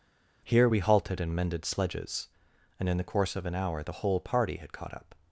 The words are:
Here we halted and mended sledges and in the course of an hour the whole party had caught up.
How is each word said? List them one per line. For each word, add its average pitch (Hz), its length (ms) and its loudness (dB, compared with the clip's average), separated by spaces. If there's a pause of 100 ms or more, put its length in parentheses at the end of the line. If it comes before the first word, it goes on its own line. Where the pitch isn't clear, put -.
(460)
Here 123 220 6
we 110 140 4
halted 95 400 4
and 82 160 -2
mended 87 280 -2
sledges - 640 -4 (540)
and 92 80 0
in 90 80 2
the 90 80 -2
course 98 320 0
of 90 100 -4
an 87 80 -4
hour 85 300 -4
the 90 140 -8
whole 95 200 0
party 95 380 -2
had 80 160 -14
caught - 200 -12
up. - 220 -16 (160)